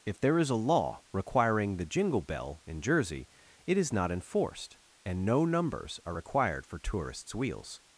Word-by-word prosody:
If 105 - -6
there 145 +5 +5
is 165 -4 +3
a 125 - +2
law 110 0 +2
requiring 100 0 +2
the 90 - -4
jingle 75 - +1
bell 70 +5 -8
in 80 -1 -9
Jersey 65 -3 +1 0.4
it 180 +2 +3
is 170 -10 +2
not 90 -4 +1
enforced, 90 0 -3 0.3
and 90 +1 -3
no 125 +10 +4
numbers 165 -2 -1
are - - -5
required - - 0
for - - -11
tourists' - - -6
wheels. - - -5
105 Hz, 175 wpm, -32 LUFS, 90-140 Hz, 0.4 s, there